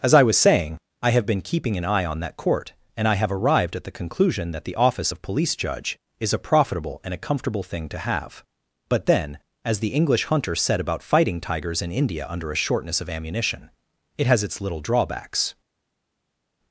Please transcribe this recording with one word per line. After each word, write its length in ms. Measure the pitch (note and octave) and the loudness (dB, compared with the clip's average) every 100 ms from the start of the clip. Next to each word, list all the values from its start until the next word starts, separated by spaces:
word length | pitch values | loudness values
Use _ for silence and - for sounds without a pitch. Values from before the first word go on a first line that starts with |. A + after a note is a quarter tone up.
As 120 | B2+ | 8
I 80 | D3 | 8
was 140 | B2 G#2 | 8 6
saying, 400 | G3+ C3+ D#2 D#2 _ _ | 6 4 0 -10 _ _
I 80 | A#2+ | 2
have 160 | A#2+ G#2 | 2 2
been 140 | G2 | -2
keeping 360 | - E3 A#2+ F#2+ | 0 -2 0 -2
an 80 | |
eye 200 | F2 G2+ | 0 0
on 160 | E2+ D#2 | 0 -4
that 160 | E2 - | -6 -4
court, 360 | - G2+ - _ _ - | -2 -2 -4 _ _ -2
and 100 | A2 | 0
I 80 | |
have 160 | G2 G#2 | 2 0
arrived 440 | F#2+ A#2 D3+ F2 | 0 2 2 0
at 80 | F2+ | -4
the 140 | - - | -10 -8
conclusion 520 | F2 - F#3+ G#2+ E2+ | -8 2 2 2 -4
that 160 | D#2+ | -6
the 100 | - | -6
office 380 | F#2+ B2+ - E2 | 2 2 2 -4
of 100 | E2 | -4
Police 360 | - G#2+ E3 - | -4 -2 -2 -2
Judge 400 | D#2 C2+ - - _ _ | -4 -4 -8 -10 _ _
is 120 | G#2+ | -2
a 60 | G#2+ | -2
profitable 640 | - D#3 C#3+ F2 D2+ C2+ | 2 2 4 -2 -6 -8
and 100 | - | -8
a 40 | F2+ | -8
comfortable 460 | - C#3+ - G#2 | -4 -2 0 -4
thing 260 | - E2+ D#2 | -4 -6 -6
to 100 | E2+ | -6
have, 440 | A#2 F#2+ - - _ _ _ _ _ | -4 -4 -6 -18 _ _ _ _ _
but 200 | A#2+ - | 0 4
then, 320 | C3+ D2+ D2 _ _ | 2 0 -10 _ _
as 160 | A#2 G2+ | -4 -2
the 120 | G#2+ | 0
English 320 | B2+ D#3+ A#2+ | 2 4 2
hunter 300 | - D#3 - | 2 0 0
said 240 | E2 - G2 | -2 0 0
about 240 | E2+ E2 | 0 -4
fighting 380 | - D#3 C#3 F2 | 2 2 4 -2
tigers 400 | - E2 E2+ E2+ | -4 -4 -2 -4
in 100 | F2 | -4
India 340 | G2 C3+ D#2+ C#2 | -2 0 -2 -6
under 240 | E2+ D#2+ | -6 -4
a 100 | D2+ | -4
shortness 380 | - B2 E2+ - | -2 -2 -2 -6
of 80 | E2 | -4
ammunition, 640 | D#2+ D#2+ G#2 - - - _ _ _ _ - | -6 -4 -4 -4 -6 -14 _ _ _ _ -2
"It 100 | C3 | 2
has 140 | B2 | 4
its 200 | G2+ - | 2 -4
little 180 | G2 D#2+ | -4 -4
drawbacks." 760 | D#2 A#2+ E2+ A#1 - - - - _ _ _ _ _ _ _ _ _ _ _ | 0 0 0 -4 -6 -4 -6 -8 _ _ _ _ _ _ _ _ _ _ _